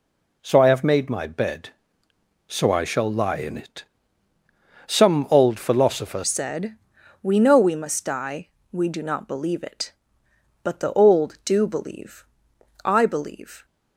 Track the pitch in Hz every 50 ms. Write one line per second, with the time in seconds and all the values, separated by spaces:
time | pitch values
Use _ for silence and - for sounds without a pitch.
0 | _ _ _ _ _ _ _ _ _ - - 139 131 131 131 131 - 147 147 143
1 | 131 127 120 92 80 78 78 - 113 87 76 82 - - _ _ _ _ _ _
2 | _ _ _ _ _ _ _ _ _ _ - - - 107 92 87 85 - - 123
3 | 110 107 107 110 107 95 80 71 78 76 67 69 - - _ - - _ _ _
4 | _ _ _ _ _ _ _ _ _ _ _ _ _ _ _ - - - - -
5 | 220 196 170 147 135 - 156 143 131 123 113 - - - 117 123 135 123 - -
6 | 110 - - 98 90 - - - 139 131 139 160 190 220 220 _ _ _ _ _
7 | _ - _ _ - 190 196 208 226 269 285 262 202 180 160 156 156 147 - -
8 | _ 160 139 127 131 135 143 156 180 _ _ _ _ _ - 175 175 170 160 165
9 | 156 156 151 - - - 143 135 147 170 175 - - - - _ - - _ _
10 | _ _ _ _ _ _ _ _ _ _ _ _ _ 175 175 _ - 143 - 202
11 | 208 214 190 160 151 - - _ _ - 190 208 214 190 - 151 - - - -
12 | - - - - _ _ _ _ _ _ _ _ _ _ _ _ _ - 196 220
13 | 233 - - 151 147 - - - - - - - _ _ _ _ _ _ _